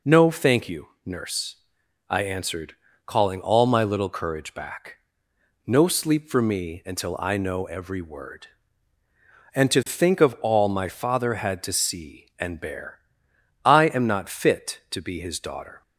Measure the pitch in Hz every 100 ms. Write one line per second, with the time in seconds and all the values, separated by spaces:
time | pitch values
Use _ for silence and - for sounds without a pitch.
0 | 139 160 165 160 143 120 - 80 69 _
1 | - 90 - - - - _ _ _ _
2 | _ 95 98 95 - 82 78 _ _ _
3 | - 113 101 92 90 113 123 117 107 101
4 | 98 - 82 78 - - 73 - - -
5 | _ _ _ _ _ _ - 127 180 -
6 | 156 151 151 131 110 98 87 85 - 90
7 | 92 87 92 101 95 92 92 87 90 95
8 | 82 71 65 - - _ _ _ _ _
9 | _ _ _ _ _ 135 131 135 - -
10 | 175 185 151 117 113 110 101 98 92 -
11 | 123 127 120 104 104 92 - - - 90
12 | 76 - _ _ 90 82 78 - - -
13 | _ _ _ _ _ _ 123 151 156 127
14 | 117 101 85 - 151 - - - _ 98
15 | 90 87 87 78 - 67 - - _